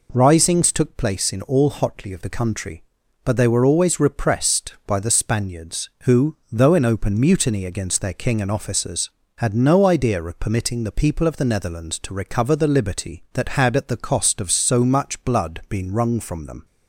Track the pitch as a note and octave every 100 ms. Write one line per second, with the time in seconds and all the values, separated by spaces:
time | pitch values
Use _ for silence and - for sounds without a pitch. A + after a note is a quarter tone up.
0 | _ A#2+ B2+ E3 E3+ F3 E3 - D3+ -
1 | A2+ F#2+ - F#2+ G2+ C3+ C#3+ - B2 -
2 | G#2 F#2 G2 - A#2 G#2+ - D#2+ _ _
3 | _ _ - A#2+ A#2+ A#2+ C3 D#3 F3+ -
4 | D3 - E3+ A#2 - - - - - G2+
5 | A2 - - A2 F#2+ E2+ D#2+ - - _
6 | - B2 D3 - _ A2 C3+ F3+ A#2+ A2+
7 | G#2+ G2+ C#3+ F#3+ C3 G#2 F#2 F2+ F#2 -
8 | G2 - B2+ A2 G2 G#2+ - G2 F#2 F2
9 | - _ _ - A2+ G#2+ C3 F3+ G3 E3
10 | B2+ F#2 E2 - - A2+ - A#2+ G#2+ -
11 | D3+ - E3 - C3 G#2 F2+ E2 D#2+ -
12 | - F#2+ F#2+ - A#2+ D3+ D#3 C#3 G2 -
13 | - E2+ - - - - B2+ C3 - A#2
14 | - C3 - - F2+ - - B2 B2 C3+
15 | - - - A#2 E2 E2 - G2+ F#2 G#2
16 | A#2 A#2 - E2+ C#2 B1 _ _